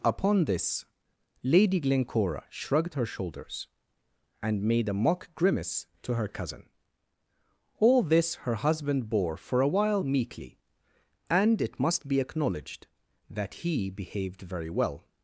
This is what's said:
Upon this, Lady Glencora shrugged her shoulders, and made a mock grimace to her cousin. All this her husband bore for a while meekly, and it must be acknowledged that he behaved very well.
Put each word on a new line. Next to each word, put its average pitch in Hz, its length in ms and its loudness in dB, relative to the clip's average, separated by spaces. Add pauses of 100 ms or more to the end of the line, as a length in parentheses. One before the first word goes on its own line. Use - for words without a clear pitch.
Upon 202 420 2
this, - 400 -4 (580)
Lady 180 360 4
Glencora 123 720 0
shrugged - 460 -2
her 131 120 0
shoulders, - 600 -8 (720)
and 107 220 0
made 113 240 2
a 101 60 0
mock 139 420 0
grimace 156 520 -2 (160)
to 123 100 -2
her 113 140 -2
cousin. - 420 -10 (1080)
All 247 220 6
this 165 340 2
her 117 200 -2
husband 143 540 0
bore 92 260 2
for - 240 -2
a 139 80 4
while 202 360 0
meekly, 135 540 -2 (720)
and 202 320 2
it - 180 -4
must 143 280 -2
be 135 120 0
acknowledged 127 680 -4 (420)
that 101 260 -6
he 131 340 -2
behaved 95 520 -6
very 87 280 -6
well. 90 340 -4 (200)